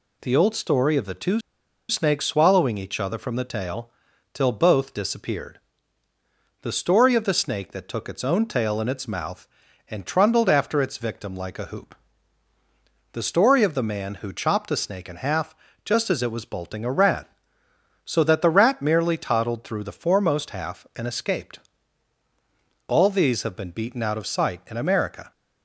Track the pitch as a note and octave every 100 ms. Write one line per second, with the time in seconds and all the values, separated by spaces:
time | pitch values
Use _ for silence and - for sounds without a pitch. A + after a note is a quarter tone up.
0 | _ _ B2+ C3 G3+ - - C3+ C#3 D3+
1 | G2 F#2 - A3 - _ _ _ - -
2 | D3+ D3 - D3+ E3 G3 C#3 G#2 G2 -
3 | G2 A2 - A#2+ B2+ A2 F#2 F#2+ A#2 _
4 | _ _ _ - C3 G#2 F3 C#3 C3+ -
5 | F#2+ A2 - G2 - - _ _ _ _
6 | _ _ _ _ _ _ A#2+ - - F#3+
7 | B3+ A#3+ - F#3 - G#2 G2 F#2+ - A2+
8 | - - B2+ F#3 A3+ B2+ A2 G#2+ A2 B2+
9 | - F#2+ D#2+ F#2+ _ _ _ _ _ G#2+
10 | - F3+ G#3+ A#3 G#3 C#3+ - D3 C3 -
11 | A2+ - G2 F#2 F#2 F#2 G2 F#2+ - -
12 | _ _ _ _ _ _ _ _ _ _
13 | _ A#2 A2+ E3 A3 C4+ G3+ C#3 A2 G2+
14 | G2 G2 G2+ F#2 D#3 G3 - D3 - F#2
15 | F2 E2+ C3+ D#3 D#3 _ _ _ - A3+
16 | A3 C#3+ A#2+ A2+ - F#2+ E2+ G#2+ A#2 C#3+
17 | G3 E2 - _ _ _ _ _ _ _
18 | - - D#3 D#3 F3 E3 A#3 - C#3+ E3
19 | E3+ E3 - A2+ A#2 A#2 - G#2+ G2 -
20 | E3+ F#3+ F#3+ D3 - G2 E2+ - - -
21 | A#2+ - - C#3+ - - _ _ _ _
22 | _ _ _ _ _ _ _ _ - B2
23 | G3 G3 D3 A#2 A2+ F#2 F#2 G2 A#2 B2
24 | A2 G#2+ G2+ - D3 F2+ - A2+ D3+ F#3+
25 | F#2 - F#2+ _ _ _